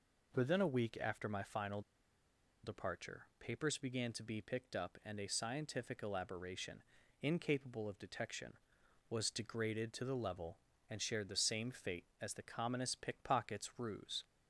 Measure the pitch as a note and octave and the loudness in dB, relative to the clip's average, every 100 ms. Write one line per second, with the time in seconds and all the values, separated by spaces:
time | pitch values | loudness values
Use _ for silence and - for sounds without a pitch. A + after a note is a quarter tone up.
0 | _ _ _ - B2+ F#3 F#3 B2+ A#2 - | _ _ _ 2 4 6 6 4 2 2
1 | A#2 - A2 G2+ G2 A2 G2+ G2+ - _ | -2 0 -2 -2 -2 -2 0 -2 -6 _
2 | _ _ _ _ _ _ - - F#2+ - | _ _ _ _ _ _ -8 -2 -2 -2
3 | - - - _ - A#2 D3+ - C3 B2+ | -6 -10 -14 _ -6 0 0 0 0 0
4 | A#2+ A2+ A2 G#2+ - B2+ - G2+ F2+ - | 0 -2 -2 -4 0 -2 0 -2 -2 -6
5 | G#2+ G#2 G2+ - A2+ C#3 D3+ - - B2 | -6 -4 0 0 0 -2 -2 -4 -4 -4
6 | G#2+ F#2+ F2+ F2+ F2+ F#2 - G#2+ - - | 0 0 0 -4 -4 -4 -6 -8 -16 -20
7 | - _ C3+ E3+ - C#3+ B2+ A#2 G#2+ F#2+ | -20 _ 2 2 4 2 2 -4 -4 -4
8 | G2+ - A2+ - A#1+ - _ _ - - | -10 -4 -4 -4 -8 -12 _ _ -20 -20
9 | _ A2+ G#2 - G#2 A#2 A2 A2 A2+ - | _ 0 0 -2 -2 2 2 2 -2 -2
10 | B2+ C3 G#2 F2+ E2 - _ _ _ G#2+ | 0 2 2 0 -4 -8 _ _ _ -2
11 | - A2+ G2 G2 - A2 A#2+ - - F2 | 2 2 2 2 4 2 -2 -2 -2 -2
12 | - _ G#2+ - - - A#2 B2+ B2+ - | -6 _ -6 -6 -6 0 2 2 0 -2
13 | - - - B2+ - G#2 - - A#2 F#2+ | -4 -4 4 4 4 -6 -6 -4 -4 -4
14 | - - - _ | -4 -6 -6 _